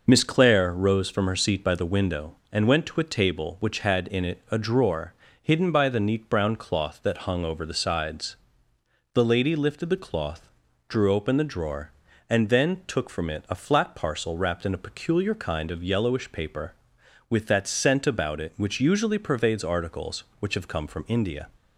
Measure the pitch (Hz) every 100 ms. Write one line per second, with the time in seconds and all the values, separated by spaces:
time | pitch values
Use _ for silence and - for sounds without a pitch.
0 | - 123 - - 127 101 90 87 98 98
1 | 92 - 95 92 - 98 92 87 87 98
2 | 95 76 76 - _ 107 107 147 170 -
3 | 160 - 95 80 80 87 104 - 104 92
4 | 92 95 90 - _ 110 107 123 113 80
5 | 85 _ - _ - 160 185 151 139 120
6 | 104 110 - 110 104 110 - 82 78 -
7 | - 87 - 90 85 80 80 78 95 82
8 | 78 80 - - _ _ _ _ _ _
9 | _ 123 117 117 135 160 143 - 170 190
10 | - 82 73 80 _ _ _ _ _ 113
11 | 101 101 104 131 151 92 78 71 76 _
12 | _ _ _ 117 107 123 156 185 - -
13 | 127 - 82 76 - - - 147 175 -
14 | 80 76 - 82 90 87 101 95 - -
15 | - 170 196 214 - 80 80 85 90 98
16 | 120 127 - - 78 76 78 _ _ _
17 | _ - _ 113 107 101 - - 143 135
18 | 147 104 76 76 80 - 101 - 135 202
19 | 220 208 208 127 117 110 80 87 82 -
20 | - - - _ 101 101 - 82 76 -
21 | - 117 98 73 - _ _